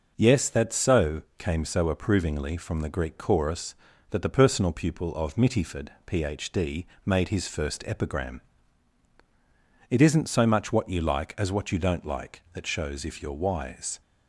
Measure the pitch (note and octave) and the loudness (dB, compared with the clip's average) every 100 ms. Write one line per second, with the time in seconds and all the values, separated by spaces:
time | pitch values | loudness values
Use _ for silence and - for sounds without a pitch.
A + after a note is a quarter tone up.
0 | _ - G#2+ C3+ - A#2 A2+ - - B2+ | _ 4 6 6 4 0 0 0 4 6
1 | D#2 D#2 - _ - E2 D2+ F#2 E2 D2+ | 4 -2 -10 _ -2 -2 0 0 0 0
2 | - G2+ E2+ D2 C#2+ E2+ - E2 D2+ F2+ | 2 2 2 -2 -4 -8 -4 -4 -4 -4
3 | D#2+ - - F2+ D2+ E2+ - - - _ | -4 -4 0 0 0 -4 -10 -16 -20 _
4 | _ G2 - - C3 - F2+ - F2 - | _ -4 -2 4 4 4 0 0 -6 -4
5 | E2+ D#2 D#2 A2+ B2+ G2+ D#2+ C#2+ C#2+ - | -6 -4 -4 2 2 2 -4 -8 -12 -16
6 | - F2+ D2+ D2 - G2+ D2+ D#2 - - | -6 -4 -4 -6 -6 -2 -2 -4 -10 -8
7 | - F#2 F2 G2 - - D2+ - - G#2+ | 0 0 2 -2 -4 -4 -4 -4 -8 -4
8 | E2 C#2+ C2 B1+ _ _ _ _ _ _ | -4 -4 -6 -12 _ _ _ _ _ _
9 | _ _ _ _ _ _ _ _ _ B2 | _ _ _ _ _ _ _ _ _ 6
10 | D#3 D#3 - - A#2 G#2+ - A2 - F2+ | 6 6 2 2 4 4 2 -2 0 -2
11 | D#2+ C#2+ D#2+ - G2 G2+ - F#2+ F#2 E2 | 0 -2 -4 -4 -2 -2 -2 -2 0 -2
12 | D#2 C#2 - - _ - - - D2 C#2+ | -4 -8 -8 -18 _ -12 -8 -6 -6 -6
13 | D#2+ - D2+ C#2+ F#2+ E2+ C2 - - - | -8 -8 -10 -4 -2 -2 -6 -10 -12 -12
14 | _ _ | _ _